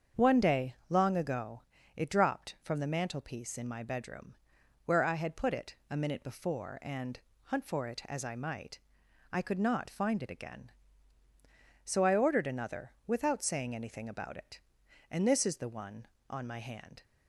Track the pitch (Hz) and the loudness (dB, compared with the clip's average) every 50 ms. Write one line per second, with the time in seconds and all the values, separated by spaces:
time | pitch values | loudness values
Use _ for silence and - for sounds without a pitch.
0 | _ _ _ - 233 262 262 247 208 170 143 131 131 127 - _ _ _ 165 185 | _ _ _ 6 6 8 8 8 6 6 4 4 2 -2 -6 _ _ _ 4 4
1 | 190 196 190 175 156 139 131 123 113 107 113 120 _ _ _ - _ _ _ - | 4 6 2 0 0 0 -2 -2 -4 -6 -10 -14 _ _ _ -20 _ _ _ -4
2 | 156 143 - 202 196 147 120 - _ - - _ _ - 160 147 143 143 156 165 | -4 2 6 6 6 6 4 -2 _ -16 -16 _ _ -2 -2 0 0 0 0 0
3 | 180 175 - 143 - - 127 117 120 - - 127 120 120 117 113 117 117 131 127 | 0 -2 -4 -8 -8 -6 -10 -8 -8 -8 -8 -6 -6 -6 -6 -6 -6 -4 -4 -4
4 | 123 - - - - - 127 _ _ _ _ _ _ _ _ _ _ - 170 170 | -4 -8 -12 -12 -14 -16 -20 _ _ _ _ _ _ _ _ _ _ 2 4 4
5 | 131 160 165 156 165 165 156 - - - - 120 - - - _ _ _ 143 147 | 4 4 2 0 -2 -4 -2 0 0 0 0 0 -6 -10 -18 _ _ _ -2 0
6 | 147 147 - - _ 131 - - - 185 156 120 95 95 101 - - - 139 131 | 0 0 -2 -4 _ -10 -12 -4 -4 -4 -2 -2 -6 -8 -10 -10 -8 -6 -6 -4
7 | 127 127 123 - _ _ _ _ _ - 269 277 277 - 170 147 123 117 123 - | -4 -6 -8 -10 _ _ _ _ _ -4 -4 -4 -2 -2 -2 -2 -2 -4 -6 -10
8 | - - 139 139 135 120 117 120 135 160 143 95 - - - - _ _ _ _ | -8 -8 -6 -6 -4 -6 -6 -6 -6 -6 -6 -8 -10 -14 -16 -18 _ _ _ _
9 | _ _ _ _ _ _ - 180 180 - 202 180 202 233 247 - - - - - | _ _ _ _ _ _ -4 -4 -2 0 0 2 2 2 2 0 -2 -6 -4 -2
10 | 196 214 226 180 127 - 90 _ - - - - - 120 - _ _ _ _ _ | 0 0 0 0 -2 -6 -8 _ -10 -12 -12 -14 -16 -20 -20 _ _ _ _ _
11 | _ _ _ _ _ _ _ _ _ _ _ _ - - _ _ _ - - 196 | _ _ _ _ _ _ _ _ _ _ _ _ -20 -20 _ _ _ -2 2 4
12 | 185 185 190 208 247 311 302 233 143 143 127 123 120 107 - - - - _ _ | 6 6 6 6 6 6 4 2 0 0 -2 -2 -4 -4 -6 -8 -8 -12 _ _
13 | _ - 233 233 - 294 277 - - - 170 143 127 123 120 113 113 113 - 110 | _ -2 -2 2 2 0 0 2 0 -2 -2 -2 -2 -2 -4 -4 -6 -8 -8 -8
14 | 110 113 104 - - - - - - _ - - _ _ _ _ _ _ - - | -8 -8 -6 -8 -8 -8 -8 -12 -12 _ -20 -20 _ _ _ _ _ _ -20 -20
15 | _ _ - 165 185 233 277 262 - 202 156 - 123 120 113 113 101 98 104 110 | _ _ -2 2 4 4 4 4 2 -2 -2 -4 -8 -8 -8 -8 -10 -10 -12 -14
16 | 117 - _ _ _ _ 135 135 127 120 117 117 110 127 117 107 - - - - | -16 -18 _ _ _ _ -10 -8 -8 -8 -8 -10 -10 -10 -12 -12 -14 -18 -20 -20
17 | _ _ _ _ _ | _ _ _ _ _